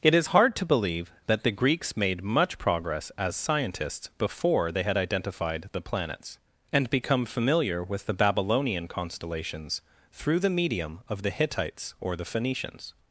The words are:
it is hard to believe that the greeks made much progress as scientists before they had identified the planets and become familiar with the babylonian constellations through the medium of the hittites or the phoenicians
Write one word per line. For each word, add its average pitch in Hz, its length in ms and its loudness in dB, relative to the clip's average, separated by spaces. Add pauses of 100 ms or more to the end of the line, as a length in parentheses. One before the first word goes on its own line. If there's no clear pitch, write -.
it 156 140 6
is 170 120 4
hard 220 300 6
to - 80 -4
believe 98 480 2 (140)
that 110 180 2
the 117 80 4
greeks 131 460 0
made 95 260 0
much 131 340 2
progress 85 600 -2
as 92 180 -2
scientists 127 800 -4
before 104 540 2
they 90 120 0
had 98 120 0
identified 90 760 -2
the 87 80 -2
planets - 560 -6 (340)
and 139 180 0
become 127 360 2
familiar 117 580 0
with 98 220 -6
the 104 80 -2
babylonian 101 760 2
constellations 82 960 -6 (320)
through 160 260 0
the 190 100 2
medium 131 600 -2
of 98 120 -4
the 98 80 0
hittites - 680 -2
or 90 160 -2
the 85 100 -6
phoenicians - 680 -4 (180)